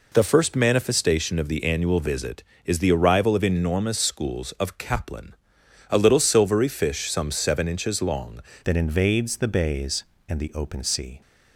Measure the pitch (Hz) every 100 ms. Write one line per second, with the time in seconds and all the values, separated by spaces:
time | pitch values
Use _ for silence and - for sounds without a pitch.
0 | _ 113 107 151 160 131 120 123 - -
1 | - 80 - 82 73 78 80 82 85 90
2 | 76 67 64 - _ _ - 82 92 85
3 | 87 95 107 107 98 90 87 90 110 110
4 | - - 71 62 64 - 98 - - 123
5 | - 55 - - _ _ _ - _ 104
6 | 107 127 - 117 98 107 139 - 78 69
7 | - - 76 - - 82 85 87 - 104
8 | 90 69 60 57 - - - 85 80 80
9 | 95 110 117 - 117 98 80 69 67 -
10 | - _ - 78 76 76 76 67 64 -
11 | 64 67 _ _ _